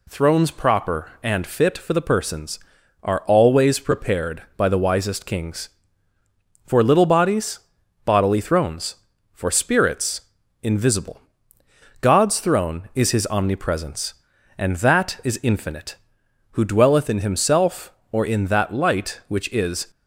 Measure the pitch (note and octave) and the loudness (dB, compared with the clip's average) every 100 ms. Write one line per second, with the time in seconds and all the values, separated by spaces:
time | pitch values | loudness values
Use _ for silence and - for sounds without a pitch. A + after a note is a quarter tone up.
0 | _ - C#3+ D#3+ D#3+ - C3+ G#2 - E2 | _ 0 2 4 0 0 0 0 0 -6
1 | - - A#2 G2+ F2+ - E3+ - - E3 | -6 -8 -4 -4 -6 0 0 0 -4 -4
2 | - G#2+ - D#2 D2+ - - _ _ _ | 0 -2 -2 -10 -12 -16 -16 _ _ _
3 | - F#2+ - G#2+ A#2 C3+ C#3 C3+ - A2 | -4 -4 4 6 6 6 2 0 -2 -4
4 | - F#2 E2 E2 - - G2 F#2+ F#2 F#2 | -2 -2 -4 -10 -16 -2 0 2 2 0
5 | G2 F#2+ - F#2 E2 - - _ _ _ | -2 -8 -6 -8 -8 -12 -16 _ _ _
6 | _ _ _ _ _ _ _ B2+ A2+ D#3 | _ _ _ _ _ _ _ 2 4 4
7 | F3 E3+ F3+ G#3+ - - _ _ _ _ | 4 4 2 0 -4 -12 _ _ _ _
8 | - G#2 G2 G#2+ - F3 A#2+ D#2+ - - | 2 2 4 0 2 0 0 -6 -12 -12
9 | _ _ _ _ F2 - - A#3+ G#2 D2 | _ _ _ _ -2 -2 0 0 0 -2
10 | - - _ _ _ _ A2+ G#2+ B2 G2+ | -8 -8 _ _ _ _ -2 0 0 -2
11 | D#2+ - _ _ _ _ _ _ - - | -6 -18 _ _ _ _ _ _ -20 -2
12 | B2 E3+ A3 - F3+ C3 E2+ E2 F#2+ B2+ | 2 4 2 -2 0 0 0 -6 -8 -2
13 | A#2+ A#2 F#2 G#2 F#2+ F#2+ - D#2+ D2+ C#2+ | 0 0 -2 -2 0 -2 -4 -6 -6 -10
14 | - _ _ _ _ - G2 F2+ B2 E3+ | -12 _ _ _ _ -6 -4 0 2 2
15 | F#3 - B2+ A2+ B2 G#2 - D#2 - - | -2 -6 -6 -4 -2 -2 -4 -12 -16 -18
16 | _ _ _ _ _ - G#2 G2+ C3 D3 | _ _ _ _ _ -4 0 4 4 4
17 | C#3 G#2 G2+ F#2 - D#3 F#3 - - _ | 0 -4 -2 -2 0 2 0 -4 -20 _
18 | _ A2 G#2+ A2 G2 G#2 - A2+ F3 G2 | _ -4 -2 -2 0 -2 -2 -2 -2 -2
19 | G2+ - _ G2+ - A#2+ F2 F2 - _ | -6 -14 _ -6 -4 -4 -4 -6 -10 _